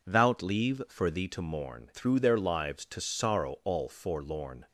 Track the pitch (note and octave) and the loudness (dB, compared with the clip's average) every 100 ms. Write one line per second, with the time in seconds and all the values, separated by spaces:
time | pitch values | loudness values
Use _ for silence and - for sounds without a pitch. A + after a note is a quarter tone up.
0 | - A2 A#2+ A#2 F#2 G2+ B2 C3+ - - | 2 4 4 4 -2 0 0 -2 -8 -2
1 | F2+ E2 F#2 - E2 D#2 C#2 A#1 A#1 - | 0 0 -4 -6 -4 -4 -6 -10 -16 -4
2 | B2 C3 B2 A#2 F#2 E2 D2+ D2 - - | 2 4 6 4 2 0 -2 -6 -10 -10
3 | - - A2+ G#2 C#2 C#2+ - E2+ - - | -6 -2 0 0 0 -4 -2 -2 -4 -6
4 | F#2+ D#2 C#2+ D#2 C#2 B1+ - | -4 -4 -4 -6 -6 -12 -16